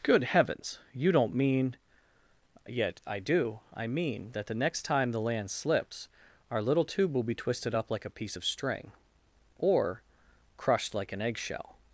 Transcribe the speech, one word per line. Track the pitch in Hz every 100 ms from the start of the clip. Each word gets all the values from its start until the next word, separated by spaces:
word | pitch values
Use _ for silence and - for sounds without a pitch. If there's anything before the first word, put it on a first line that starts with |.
"Good | - 233
heavens, | 120 180 117 - - - -
you | 127 165
don't | 165 113
mean" | 120 139 131 131 123 _ _ _ _ _ _ _ - -
"Yet, | 123 101 -
I | - 104
do. | 98 170 117 110 -
I | -
mean | 113 139 170 104 98
that | 107 -
the |
next | 113 147 -
time | - 143 127
the | 113
land | 113 113 98
slips | - 147 156 - - - _ - _ _
our | 117
little | 110 156
tube | 156 - 190
will | 131
be | 113
twisted | 117 - 120 120
up | 113 -
like | 110
a | -
piece | - 107
of | - -
string, | - 135 110 - - _ _ _ _ _ _
or | 185 170 87 104 _ _ _ - _ -
crushed | - 117 -
like | 104 98
an | 98
eggshell. | 113 113 - - - - _